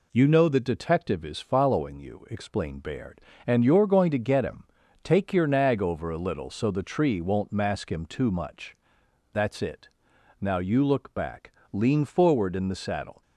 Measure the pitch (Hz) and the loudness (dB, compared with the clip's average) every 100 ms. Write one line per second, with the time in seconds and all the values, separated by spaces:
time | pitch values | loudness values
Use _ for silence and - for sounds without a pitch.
0 | _ 113 139 160 165 135 131 110 - 170 | _ 2 6 6 6 2 0 -4 0 0
1 | - 95 78 - - 131 139 98 69 71 | 0 -4 -4 -12 -2 2 2 2 -2 -10
2 | 67 58 - - - 107 78 69 73 69 | -14 -16 -14 -14 -6 -6 -6 -8 -10 -12
3 | - - - - - 123 120 180 208 196 | -12 -20 -20 -12 0 2 6 4 4 4
4 | 180 139 113 135 92 - - _ _ _ | 2 0 0 0 0 -8 -20 _ _ _
5 | - 175 185 185 156 135 135 113 92 80 | 2 2 2 0 2 2 2 2 -2 -2
6 | 82 80 92 73 65 - 110 95 90 - | -6 -4 -4 -6 -10 -4 -2 -2 -6 -2
7 | 151 95 87 104 98 104 101 101 - 82 | 0 0 0 -2 -2 -2 -2 -4 -6 -8
8 | 85 - 127 90 76 - - _ _ _ | -8 -2 -2 0 -6 -12 -20 _ _ _
9 | _ _ _ 104 104 - 90 - - _ | _ _ _ -2 -2 -4 -8 -8 -20 _
10 | _ _ _ _ 98 90 92 123 143 135 | _ _ _ _ -4 -2 0 0 2 0
11 | - - 73 58 - _ _ 101 117 151 | -4 -8 -8 -10 -20 _ _ -2 2 2
12 | 143 - 175 135 95 92 95 92 - 80 | 0 2 4 4 0 -2 -4 -4 -6 -8
13 | 53 - _ | -8 -16 _